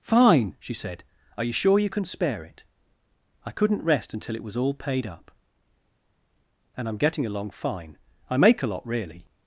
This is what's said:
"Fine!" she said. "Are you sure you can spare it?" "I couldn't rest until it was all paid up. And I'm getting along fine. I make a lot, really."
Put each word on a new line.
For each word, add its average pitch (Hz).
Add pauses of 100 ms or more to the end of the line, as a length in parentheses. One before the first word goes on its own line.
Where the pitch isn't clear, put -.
"Fine!" 185
she -
said. 90 (340)
"Are -
you 120
sure 190
you 208
can 196
spare 113
it?" - (800)
"I 113
couldn't 208
rest 151
until 113
it -
was 104
all 131
paid 131
up. 85 (1500)
And 120
I'm 113
getting 143
along 104
fine. 85 (320)
I 127
make 214
a 131
lot, 98
really." 92 (240)